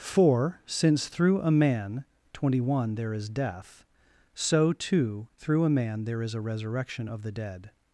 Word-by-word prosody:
For, 160 -3 +3
since 150 -5 +2
through 185 +3 +3
a 160 - +2
man 130 -5 +2 0.3
twenty 130 -1 +1
one 115 -5 -1
there 110 -1 -4
is 105 -1 -6
death, 110 -6 -7 0.5
so, 160 +1 +3
too, 115 - -1
through 155 +1 +1
a 160 - +3
man 110 -6 0
there 115 0 -4
is 115 -1 -5
a 115 - -5
resurrection 115 +2 -5
of 110 -1 -9
the 110 -1 -8
dead. 100 -2 -10
120 Hz, 165 wpm, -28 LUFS, 110-150 Hz, 0.5 s, For